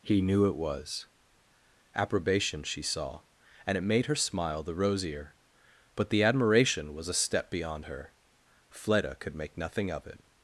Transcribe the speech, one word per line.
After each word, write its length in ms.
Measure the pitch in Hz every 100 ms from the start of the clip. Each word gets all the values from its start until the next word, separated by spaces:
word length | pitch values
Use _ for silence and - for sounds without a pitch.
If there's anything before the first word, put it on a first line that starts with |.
He 180 | - 104
knew 280 | 95 98 101
it 80 |
was. 500 | 76 80 71 71 - - _ _ _ _ _ _ _ _
Approbation 680 | - 101 101 85 98 - 76
she 180 | 71 -
saw, 400 | 73 82 69 - _ _ _ - -
and 100 | 95
it 40 |
made 260 | 98 113 127
her 80 |
smile 480 | 147 - 95 82 78
the 100 | 80
rosier; 600 | 82 101 98 90 73 73 _ _ _ _ _ _
but 140 | - 104
the 140 | 107
admiration 720 | 107 131 113 110 131 - 76
was 120 | 73 82
a 60 |
step 380 | 87 - 95 -
beyond 340 | 90 80 78
her; 300 | 78 69 73 _ _ _ _ _ _
Fleda 460 | - - 107 69 71
could 200 | - 76
make 220 | 73 -
nothing 340 | 82 - 98
of 160 | 76 -
it. 160 | - _ _